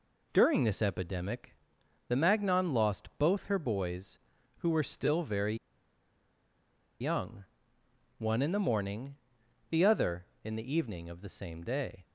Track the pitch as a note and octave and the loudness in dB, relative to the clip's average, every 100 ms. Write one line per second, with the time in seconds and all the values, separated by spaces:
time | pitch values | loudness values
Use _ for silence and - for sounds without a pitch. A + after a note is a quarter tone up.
0 | _ _ _ F3 C4+ C4 A#2 F#2+ G2+ G2 | _ _ _ 4 6 4 2 2 0 0
1 | F2+ F#2 F2+ B2 - _ _ _ _ _ | -4 -4 -4 -6 -8 _ _ _ _ _
2 | _ B2+ E3 G#3+ G3+ F3+ F#3 B2+ G#2+ G2 | _ 2 2 2 2 2 2 2 2 0
3 | - _ D3+ G3 - G3 C#3 G2 F2+ F2+ | -8 _ 2 2 0 -2 0 0 0 -4
4 | - - _ _ _ _ E3+ D#3+ D3 - | -8 -14 _ _ _ _ 0 0 0 0
5 | C#3 D#3 C#3 G2+ G#2 A2+ _ _ _ _ | 0 0 0 0 0 -2 _ _ _ _
6 | _ _ _ _ _ _ _ _ _ _ | _ _ _ _ _ _ _ _ _ _
7 | C3+ D#3+ F#2 G2+ G2 _ _ _ _ _ | -2 -2 -4 -10 -16 _ _ _ _ _
8 | _ _ A2 A2+ D3 G3+ E3+ A2 G2 G#2 | _ _ -2 0 0 0 0 0 -2 -6
9 | C3+ C#3 _ _ _ _ _ D#3+ F#3+ F#3+ | -10 -14 _ _ _ _ _ 2 4 4
10 | G2 F2 - _ A2 A2 B2 D#3 B2+ F2 | 0 -2 -10 _ -6 -6 -2 -2 -2 -6
11 | E2+ F2 G2+ - F#2 E2 E2+ C3+ A2 E2+ | -8 -10 -8 -8 -6 -6 -4 -4 -4 -10
12 | - | -20